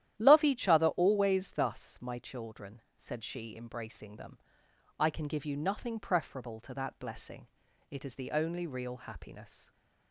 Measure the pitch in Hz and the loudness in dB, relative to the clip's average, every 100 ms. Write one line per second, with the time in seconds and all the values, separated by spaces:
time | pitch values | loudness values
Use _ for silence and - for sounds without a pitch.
0 | _ _ 233 302 294 254 - 160 160 - | _ _ 8 10 8 2 6 6 6 4
1 | 180 208 196 190 185 - 127 - - - | 4 6 4 2 0 0 0 -2 -8 -6
2 | 123 123 - 127 113 - 101 110 _ - | -6 -6 -6 -8 -8 -10 -12 -14 _ -6
3 | - 120 - 127 113 107 117 120 113 - | -4 -4 -6 -8 -8 -10 -8 -8 -4 -4
4 | 101 107 117 123 _ _ _ _ _ - | -4 -10 -12 -14 _ _ _ _ _ 0
5 | 160 160 147 151 151 143 165 208 240 226 | 0 0 -2 -2 -2 -2 -2 -2 -6 -6
6 | - 180 - 139 120 113 - 123 135 _ | 0 0 0 -10 -8 -10 -8 -6 -6 _
7 | 123 - - 101 - _ _ _ _ 139 | -6 -4 -6 -8 -16 _ _ _ _ -8
8 | 139 - 127 156 165 175 170 127 123 127 | -4 -4 -2 0 0 -2 -4 -4 -6 -8
9 | - 107 113 107 110 - - _ _ _ | -10 -12 -12 -14 -12 -12 -14 _ _ _
10 | _ | _